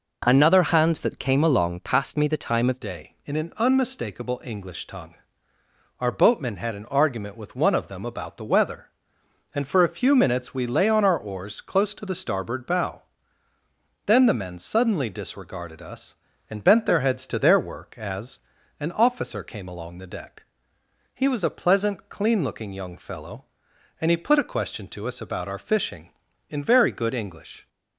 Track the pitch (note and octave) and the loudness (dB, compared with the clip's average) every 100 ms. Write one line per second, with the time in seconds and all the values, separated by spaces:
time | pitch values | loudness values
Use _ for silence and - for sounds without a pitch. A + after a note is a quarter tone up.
0 | _ _ - C3 D3+ F#3 D#3+ E3 E3 D#3+ | _ _ 4 6 6 6 4 4 2 2
1 | A2+ - C3+ C3+ D#3+ A#2 F2 F2 - C3 | -2 -4 0 2 4 4 2 -2 0 -2
2 | - - D3 D3+ - A#2 B2 B2+ G#2+ E2+ | 0 -2 0 -2 -2 2 2 0 -6 -8
3 | - _ - D3 D#3 - A#3+ C4 B3 - | -12 _ -6 -6 -6 -2 2 2 0 -4
4 | A2 - A#2 B2 B2+ G#2+ F#2 E2+ - F#2 | -6 -4 -4 -4 -4 -8 -8 -10 -10 -12
5 | D#2+ - _ _ _ _ _ _ _ _ | -12 -20 _ _ _ _ _ _ _ _
6 | B2 - G3 B3 C3 F#2+ A#2 G2+ G#2+ C#3 | -4 4 4 4 -4 -4 -6 -6 -2 2
7 | D3+ A#2+ G2+ G#2 G#2 B2 E3+ D#3+ F#2+ F#2 | 2 0 -6 -8 -10 0 0 0 -4 -8
8 | A#2 A#2 E2 - A2 F#3+ F3+ E2+ - _ | -6 -6 -10 -10 0 0 0 -6 -16 _
9 | _ _ _ _ _ C#3 C3+ F#3+ E3+ - | _ _ _ _ _ -6 0 2 2 2
10 | B3+ C#4 C#3+ B2 - C3 B2 C3 G#3 A3 | 4 4 4 2 -2 -4 0 2 2 4
11 | G3+ E3 G#2+ F#2+ G2+ - - F#3+ G#3 - | 4 2 -2 -6 -8 -10 0 0 0 -4
12 | F#3 F3 - G2 F#2 B2+ A#2+ F3+ A2+ - | -6 -6 -2 -2 -2 -6 -2 -2 -2 -6
13 | _ _ _ _ _ _ _ _ _ _ | _ _ _ _ _ _ _ _ _ _
14 | - A#3+ B3 B2 F#2 F2+ - A3 A#3 F#3 | 2 4 6 2 -4 -8 -2 0 2 0
15 | A#2+ F#2+ G2 - F2 F#2 F2 D#2 D#2 A2+ | -2 -4 -8 -10 -10 -8 -8 -10 -12 -12
16 | - _ _ _ _ G#2+ C3+ A3+ A3+ E3 | -14 _ _ _ _ 0 4 4 4 2
17 | C3 B2 - A2 C#3 F#3+ F2 E2+ F2+ - | 2 -2 -4 0 4 4 0 -10 -14 -10
18 | G#2+ F#2+ - - _ _ _ _ D3+ - | -6 -6 -8 -16 _ _ _ _ -6 2
19 | A#3+ B3 - G#2 - A2 F#2 F2 E2+ F2 | 2 2 -6 -6 -8 -10 -8 -8 -8 -10
20 | F#2 F2+ - - _ _ _ _ _ _ | -10 -10 -10 -20 _ _ _ _ _ _
21 | _ _ C#4 A#3+ E3+ - F3 F#3+ G#3 G3 | _ _ 0 2 -2 0 2 4 2 -4
22 | _ - G#3+ A3 C3 - G#2 F#2+ F#2 E2+ | _ -2 0 2 0 -4 -8 -6 -8 -10
23 | - E2+ D#2 A2+ _ _ _ _ _ _ | -10 -8 -8 -12 _ _ _ _ _ _
24 | E3 E3+ - D4+ - A#2+ G2+ - F#2 - | 0 0 2 2 2 -2 -2 -6 -10 -6
25 | A2 - G2+ G2 F2+ G2 - G#3+ - E2+ | -6 -6 -6 -6 -4 -8 -2 -2 -2 -8
26 | E2 _ _ _ _ D3 C#3+ B3+ F3 - | -16 _ _ _ _ -6 2 4 2 0
27 | A2+ A#2+ G2+ D#2+ - - _ _ _ | -2 -2 -6 -10 -16 -20 _ _ _